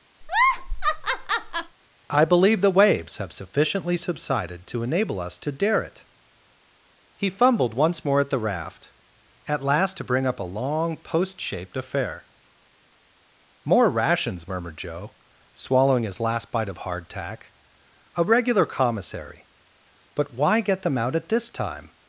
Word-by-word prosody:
I 150 +2 +6
believe 185 +4 +5
the 200 0 +5
waves 195 - +4
have - - -7
sufficiently 175 - 0
subsided 110 - -3
to 120 -1 -4
enable 160 - -1
us 90 -2 -6
to 145 - -4
dare 200 +10 +1
it." - - -12 1.1
He 200 -2 -1
fumbled 220 - +3
once 155 +5 +1
more 140 0 +3
at 140 - -1
the 135 -3 0
raft, 100 -7 -6 0.6
at 150 -2 -1
last 180 +8 +2
to - - -6
bring 130 +1 +1
up 125 -1 -1
a 90 -2 -6
long, 155 - -2
post 185 +3 -2
shaped 90 -1 -5
affair. - - -4 1.4
"More - - +6
rations," 85 -2 0
murmured 85 -4 -7
Joe, 85 +4 -9 0.4
swallowing 130 -1 +3
his 100 -1 -6
last 115 0 -2
bite 110 -3 -1
of 95 - -9
hardtack; 90 -2 -8 0.6
"a 170 - +4
regular 230 +1 +4
commissary. 115 -8 -3 0.7
But 145 -4 -2
why 150 - +3
get 195 -3 -1
them 130 - 0
out 120 +6 -1
at 165 0 -2
this 235 +1 +1
time?" - - -7
140 Hz, 140 wpm, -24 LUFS, 110-180 Hz, 1.4 s, I